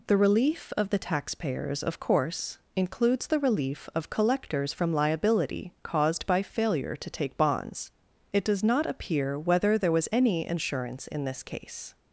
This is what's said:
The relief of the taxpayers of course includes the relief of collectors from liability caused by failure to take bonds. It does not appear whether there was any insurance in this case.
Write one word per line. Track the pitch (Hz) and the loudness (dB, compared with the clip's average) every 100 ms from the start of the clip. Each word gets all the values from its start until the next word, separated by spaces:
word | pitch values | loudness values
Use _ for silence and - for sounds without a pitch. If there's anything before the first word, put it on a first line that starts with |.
| - | 2
The | 202 | 4
relief | 202 208 277 339 - - | 6 6 2 0 -4 -4
of | 190 | 0
the | 196 | -2
taxpayers | - 151 - - 151 131 143 143 | 0 -2 -2 -6 -4 -2 -2 -2
of | 143 - | -4 -6
course | - 175 139 - - - _ | 2 2 2 -4 -10 -12 _
includes | - 185 - 240 254 - | -2 -2 2 2 2 0
the | 302 | 0
relief | 277 202 135 139 - | 2 2 0 -4 -4
of | - - | -4 -2
collectors | - 214 269 - 139 139 | 0 2 0 -2 -2 -2
from | - 170 | -2 0
liability | 156 151 160 208 226 151 - 180 _ | 2 2 2 2 2 0 -4 -10 _
caused | - 160 151 165 | -4 2 2 0
by | - 185 | 0 0
failure | 202 - 226 160 78 | 0 -2 0 0 -2
to | 127 175 | -6 -8
take | - 139 - | -4 -6 2
bonds. | 156 127 - - - _ _ _ _ | 2 2 -4 -10 -14 _ _ _ _
It | 202 | 0
does | 202 202 | 0 0
not | 214 254 320 | 2 2 0
appear | 269 - 151 135 139 | -6 -2 0 0 -2
whether | 170 175 208 214 | 2 2 4 2
there | 180 | 2
was | 165 - | 2 2
any | 247 254 170 - | 2 2 2 -2
insurance | 165 - 135 123 127 - | -4 -2 -4 -4 -8 -8
in | 151 | -6
this | 135 131 | -4 -6
case. | - - - - - _ _ | -10 -12 -12 -16 -16 _ _